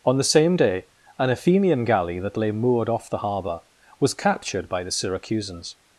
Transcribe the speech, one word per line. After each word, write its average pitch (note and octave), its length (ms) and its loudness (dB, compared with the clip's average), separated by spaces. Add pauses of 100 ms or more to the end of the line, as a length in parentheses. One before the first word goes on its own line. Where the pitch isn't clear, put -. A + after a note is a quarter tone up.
On C3 140 2
the C3+ 60 2
same E3 320 4
day G#2 300 2 (340)
an C3 100 2
Athenian F3 560 2
galley F2+ 340 0
that G2+ 180 -6
lay G#2+ 160 0
moored A2+ 360 0
off A2+ 220 -4
the G#2+ 80 -4
harbour F#2 420 -4 (400)
was C#3 140 2
captured - 560 -4
by F2+ 140 -4
the F#2 80 -8
Syracusans. F#2 840 -6 (220)